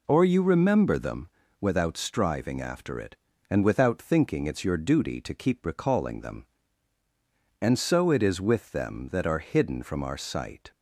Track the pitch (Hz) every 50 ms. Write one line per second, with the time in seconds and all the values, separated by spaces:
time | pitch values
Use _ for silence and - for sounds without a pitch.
0 | _ - 147 160 185 185 180 190 185 185 180 170 175 196 208 214 202 - 78 67
1 | 62 67 58 60 73 - _ _ _ _ _ _ - 101 82 90 85 82 - -
2 | - - - 120 104 85 78 67 65 73 67 65 65 62 62 - - - 67 58
3 | 55 53 - _ _ _ _ _ _ _ 98 101 95 107 101 - 131 120 117 -
4 | - - 165 165 147 - - 71 71 76 73 - - 95 90 82 80 87 151 160
5 | 113 69 62 62 - - 67 - - 135 120 _ - 82 - - - 139 131 101
6 | 67 60 57 55 55 57 53 55 - _ _ _ _ _ _ _ _ _ _ _
7 | _ _ _ _ _ _ _ _ _ _ _ _ 101 110 127 - - - 175 170
8 | 180 175 151 120 107 98 90 87 95 107 117 107 - - - 71 64 55 53 58
9 | 65 67 90 92 82 82 80 78 - - - 156 - - 65 62 62 - 78 71
10 | 69 67 71 - - - - 78 62 53 53 - _ - _ _